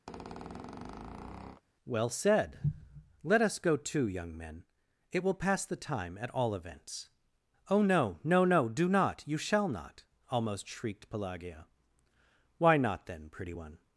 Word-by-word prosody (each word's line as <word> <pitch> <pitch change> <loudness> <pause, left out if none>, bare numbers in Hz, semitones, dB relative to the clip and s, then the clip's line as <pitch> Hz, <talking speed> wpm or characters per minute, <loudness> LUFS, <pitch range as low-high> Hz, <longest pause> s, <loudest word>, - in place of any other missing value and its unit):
'Well 120 -1 -1
said. 150 - +1 0.5
Let 225 +3 +5
us 205 -2 +2
go 170 -6 +2
too, 145 -2 -1
young 85 -4 -8
men: 80 +1 -15 0.5
it 180 +1 -1
will 190 0 +2
pass 195 +2 0
the 180 - -6
time, 90 - -7
at 120 +3 -7
all 120 -6 -1
events.' 85 -3 -11 0.6
'Oh, 200 +2 +5
no! 175 - +3
no! 180 +4 +5
no! 170 -9 +4
do 165 +10 +1
not! 195 -1 +2
you 155 +1 -2
shall 205 +6 +1
not!' 70 - -9 0.2
almost 105 -4 -3
shrieked 105 -3 -9
Pelagia. 90 -5 -9 0.9
'Why 165 -1 +7
not, 120 -10 -1
then, 80 -4 -13
pretty 85 +1 -11
one? 80 -1 -13
120 Hz, 140 wpm, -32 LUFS, -, 0.9 s, Why